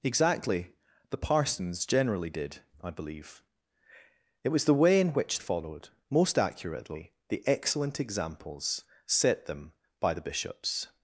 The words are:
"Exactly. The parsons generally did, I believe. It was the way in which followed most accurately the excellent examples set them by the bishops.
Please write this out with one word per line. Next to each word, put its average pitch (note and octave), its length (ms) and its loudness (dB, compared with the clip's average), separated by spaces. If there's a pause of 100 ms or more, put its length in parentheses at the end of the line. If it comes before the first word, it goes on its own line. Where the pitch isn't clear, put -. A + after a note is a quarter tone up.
"Exactly. A#2+ 680 0 (380)
The - 60 -4
parsons G2+ 680 0
generally A2+ 440 2
did, D2 300 -6 (220)
I F2 80 -8
believe. D#2 540 -12 (1000)
It C#3 60 2
was D3+ 160 0
the D3 160 6
way F#3 180 8
in F3+ 140 2
which - 260 -2
followed D#2 520 -6 (220)
most E3 280 4
accurately D#2+ 720 -4 (160)
the - 180 -2
excellent C#3+ 520 0
examples E2 840 -6 (220)
set - 400 2
them D2 260 -10 (260)
by F2 160 2
the E2 80 -4
bishops. - 680 -8 (160)